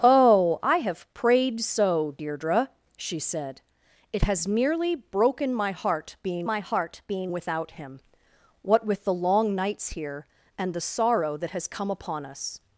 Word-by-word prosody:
"Oh, 230 -10 +8
I - - +5
have 185 - -4
prayed 245 -1 +3
so, 175 - +1
Deirdre," 160 - 0 0.3
she 170 - -5
said, 145 -3 -4 0.5
"It 210 - -2
has 190 -3 +1
nearly 310 +11 +1
broken 250 +3 +1
my 205 -4 0
heart 160 -3 -3
being 175 0 -3
my 215 +2 -1
heart 170 -4 -3
being 185 -3 -4
without 165 -2 -4
him... 135 -3 -14 0.6
what 225 +2 +4
with 205 -1 -2
the 190 - +2
long 195 +4 +2
nights 195 +2 -2
here, 145 -3 -8 0.3
and 185 -2 -3
the 175 - -5
sorrow 225 -12 +1
that 170 +1 -6
has 180 -3 -4
come 200 -1 -5
upon 160 -6 -5
us...." 135 0 -8
190 Hz, 160 wpm, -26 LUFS, 165-225 Hz, 0.6 s, Oh